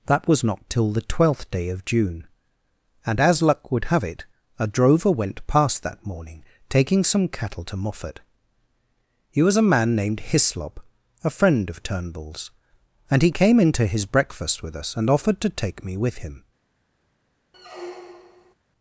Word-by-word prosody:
That 145 +3 +1
was 160 -5 +4
not 110 -1 -4
till 115 -3 0
the 115 +2 -3
twelfth 160 -3 0
day 90 -2 -5
of 90 +1 -9
June, 95 -8 -2 0.8
and 115 +1 -3
as 165 +3 +5
luck 150 -3 +1
would 120 -3 -2
have 170 -1 0
it - - -10 0.3
a 110 - -2
drover 135 - +3
went 105 - -4
past 150 -3 +2
that - - -10
morning 80 -4 -13 0.3
taking 160 +9 +2
some 190 +1 +4
cattle 105 - -9
to 100 - -10
Moffat. 100 +2 -9 1.1
He 145 - -1
was 200 +6 +5
a 220 -1 +4
man 115 - +2
named 105 0 -3
Hislop, - - +3 0.4
a 160 - 0
friend 145 - +1
of 85 0 -13
Turnbull's, 85 -4 -9 0.6
and 135 - +2
he 170 +1 +4
came 205 +9 +4
in 165 -6 +5
to 115 -5 +1
his 105 0 -2
breakfast 135 +7 -1
with 80 -1 -12
us - - -4
and 110 +2 -2
offered 190 +9 +1
to 215 - 0
take 115 - -8
me 95 -1 -9
with 120 +2 -4
him. 70 -6 -15
115 Hz, 165 wpm, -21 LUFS, 100-160 Hz, 1.1 s, as